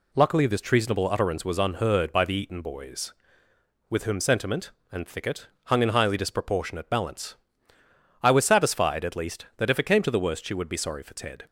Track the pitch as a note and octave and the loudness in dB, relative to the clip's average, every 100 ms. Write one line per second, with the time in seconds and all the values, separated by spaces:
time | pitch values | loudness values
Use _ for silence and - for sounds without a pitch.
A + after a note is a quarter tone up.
0 | _ - D#3 E3 C3+ G2+ - B2 A2+ G2 | _ 2 4 4 0 -2 2 2 4 0
1 | F#2+ G#2 F#2+ D#2+ F#2 F2 G2 F2 A2+ G2+ | 0 0 0 -2 -4 0 0 0 2 2
2 | D#2+ F#2 F#2 F#2+ F#2+ F2+ D#2 C#2 C2+ B1+ | 2 0 2 -2 -4 -8 -10 -12 -14 -12
3 | - _ _ _ _ _ _ _ _ A2 | -12 _ _ _ _ _ _ _ _ -2
4 | - G2 - A#2 G2 B2+ - _ _ F#2 | -2 -2 2 0 0 -6 -6 _ _ -10
5 | E2+ - A#2 C#3+ - _ - B2 A#2 A#2 | -10 -8 -8 -8 -14 _ 0 2 4 2
6 | G#2+ G2+ G2 - - G2 E2+ F2 - A#2+ | 2 0 -2 -4 -2 -4 -4 -10 -4 -2
7 | E2+ - - - _ _ _ _ _ _ | -2 -8 -14 -16 _ _ _ _ _ _
8 | _ _ B2 C3 - G#3+ D#3 - E2 D2+ | _ _ 4 4 6 4 4 2 0 0
9 | F2 E2+ E2+ - - - A#2 C3 - F#3 | -6 -4 -8 -8 -18 -4 0 0 2 2
10 | G2+ A#2 F2+ D#2+ - F#2 E2 E2+ F2 D2 | 2 0 0 -4 -6 -6 -4 -4 -6 -8
11 | - - D2+ C2 - | -12 -14 -14 -14 -18